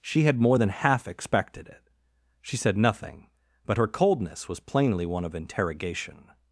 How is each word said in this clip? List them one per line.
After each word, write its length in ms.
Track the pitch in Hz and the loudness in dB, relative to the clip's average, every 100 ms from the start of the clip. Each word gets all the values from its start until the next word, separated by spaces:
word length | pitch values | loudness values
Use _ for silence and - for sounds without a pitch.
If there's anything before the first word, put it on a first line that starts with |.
She 220 | - 160 | 0 2
had 180 | 151 127 | 2 4
more 160 | 120 127 | 4 6
than 140 | 104 | 2
half 360 | - 143 127 - | 2 2 2 -2
expected 640 | 87 - 101 - - - | -14 -2 0 -2 -14 -18
it. 220 | - _ _ _ _ _ _ | -20 _ _ _ _ _ _
She 160 | - 120 | -10 -2
said 220 | 113 98 | -2 2
nothing, 500 | 113 110 - 76 - _ _ _ - | 2 0 -12 -16 -20 _ _ _ -4
but 120 | 104 | 0
her 120 | 110 | 0
coldness 600 | - 190 165 87 - - | 2 2 2 -2 -8 -10
was 120 | 90 | -10
plainly 460 | - 139 139 92 85 | -4 0 2 0 -2
one 180 | 90 | -4
of 100 | 85 | -4
interrogation. 960 | 82 78 - 90 78 90 87 - 71 - _ _ | -8 -8 -2 -2 -2 -8 -8 -12 -18 -20 _ _